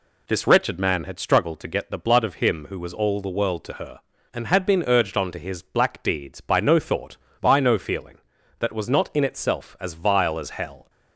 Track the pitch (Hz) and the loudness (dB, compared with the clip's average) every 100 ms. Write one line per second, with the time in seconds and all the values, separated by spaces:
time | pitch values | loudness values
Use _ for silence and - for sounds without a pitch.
0 | _ _ - 110 - 185 - 87 95 90 | _ _ -4 -2 4 4 4 -2 0 0
1 | 82 92 - 127 85 80 90 92 - 92 | -4 -10 2 2 2 -8 -6 -6 -6 -6
2 | 117 120 110 - 113 80 73 95 87 - | 2 4 2 0 0 0 -8 -8 -8 -2
3 | 104 101 95 92 98 85 - - 78 64 | 0 0 -2 0 0 -2 -8 -10 -12 -14
4 | _ _ _ 117 110 190 185 190 139 123 | _ _ _ -10 0 0 2 0 4 2
5 | 101 - 95 85 82 92 _ 120 127 - | 2 -2 -2 -4 -8 -8 _ -2 -2 -2
6 | - 80 69 - - 92 110 165 - 67 | -4 -2 -6 -16 0 2 4 2 2 -4
7 | 65 - _ _ - 139 131 107 - 85 | -4 -20 _ _ 2 4 4 2 0 -6
8 | - - _ _ _ _ 117 110 104 143 | -8 -20 _ _ _ _ -4 -4 0 0
9 | 190 151 139 - - 85 - - 92 80 | 0 -2 -2 -2 -4 -4 -6 -10 -10 -2
10 | 95 98 87 80 73 - 80 67 - _ | 2 4 2 -2 -8 -8 -10 -10 -20 _
11 | _ | _